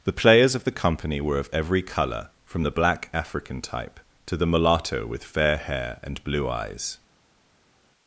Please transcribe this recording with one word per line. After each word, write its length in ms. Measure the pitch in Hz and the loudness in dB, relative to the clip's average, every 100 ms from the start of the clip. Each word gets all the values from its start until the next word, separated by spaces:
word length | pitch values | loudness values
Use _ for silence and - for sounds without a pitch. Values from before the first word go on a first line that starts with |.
The 100 | - | -4
players 420 | - 117 113 127 | 2 8 8 6
of 80 | 123 | 2
the 80 | - | -4
company 500 | - 90 80 80 73 | 0 0 0 -2 -2
were 160 | 73 69 | 0 -2
of 120 | 69 | -2
every 300 | 80 80 95 | -4 0 -2
colour, 460 | 92 - 67 57 - _ _ | 0 -2 -2 -4 -12 _ _
from 180 | 85 | -4
the 100 | 76 | -2
black 380 | 80 85 80 - | 2 0 0 -4
African 480 | 82 - - - 65 | -6 -4 -8 -8 -10
type 360 | - 60 - - _ _ - | -8 -8 -10 -16 _ _ -8
to 100 | 82 | 0
the 100 | 85 | 2
mulatto 600 | 82 82 82 - 62 57 | 4 6 4 0 -6 -6
with 180 | 58 | -10
fair 320 | - 80 76 76 | -6 0 2 2
hair 440 | - 67 60 57 | -2 -6 -6 -10
and 180 | 71 69 | -10 -8
blue 260 | 76 73 65 | -4 -2 -2
eyes. 480 | 60 52 50 - - _ _ _ _ _ _ _ _ _ _ | -4 -6 -8 -10 -12 _ _ _ _ _ _ _ _ _ _